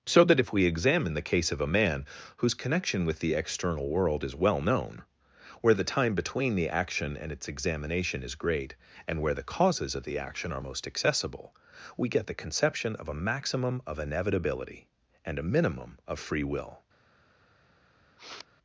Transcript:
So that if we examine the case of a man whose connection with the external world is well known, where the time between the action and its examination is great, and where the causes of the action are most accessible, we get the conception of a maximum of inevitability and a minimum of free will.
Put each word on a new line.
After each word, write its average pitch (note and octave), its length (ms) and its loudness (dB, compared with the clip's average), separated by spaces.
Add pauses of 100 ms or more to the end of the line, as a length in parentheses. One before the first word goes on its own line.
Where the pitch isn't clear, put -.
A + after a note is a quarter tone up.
So - 200 10
that E3+ 140 6
if - 120 0
we G2 140 6
examine F2 480 2
the D2 80 -2
case F2 300 0
of D2 100 -4
a D2 60 0
man D#2+ 380 2 (320)
whose A#2+ 180 0
connection B2+ 500 -2
with D#2 140 -2
the D#2 160 0
external D#2 520 -2
world D2+ 360 2
is C2+ 120 -6
well E2 240 4
known, C#2+ 440 0 (580)
where A2+ 140 8
the F#2+ 80 0
time A#2 320 0
between B2+ 400 0
the E2+ 140 2
action D#2+ 460 -2
and D2+ 160 -8
its C#2+ 160 -8
examination D#2 760 -2
is C2 100 -8
great, D2+ 420 -2 (320)
and D#2+ 140 -2
where D2+ 140 2
the C2+ 80 -6
causes A#2 500 2
of C2+ 100 -4
the C#2 140 -4
action C#2 340 -6
are C2+ 100 -4
most C2+ 280 -8
accessible, - 680 -4 (440)
we B2+ 100 0
get G#2 220 0
the - 80 -6
conception A2+ 600 -2
of D#2 120 -8
a D2 40 -4
maximum B2 760 -2
of D#2 100 -6
inevitability D#2 920 -2 (380)
and D2 140 -4
a D2+ 40 -4
minimum E2+ 600 0
of D#2 140 -8
free D2+ 240 -2
will. C#2 400 -6 (1800)